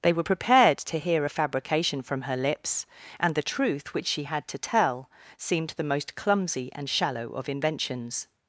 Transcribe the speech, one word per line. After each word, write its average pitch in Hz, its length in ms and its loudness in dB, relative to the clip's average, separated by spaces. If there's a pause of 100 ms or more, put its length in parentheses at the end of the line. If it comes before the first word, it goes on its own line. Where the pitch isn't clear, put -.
They 175 120 4
were 165 100 0
prepared 190 600 6
to - 200 -4
hear 156 260 2
a 143 60 0
fabrication 147 720 0
from 135 200 -4
her 135 120 -2
lips; - 500 -2 (340)
and 165 160 2
the 151 80 2
truth 185 500 -2
which - 140 -4
she - 180 -4
had 147 240 -4
to - 100 -8
tell 135 500 2 (280)
seemed 160 340 -2
the - 120 -6
most 147 320 -2
clumsy 185 580 0
and 143 160 -6
shallow 123 460 -2
of 131 140 -4
inventions. 139 800 -4 (220)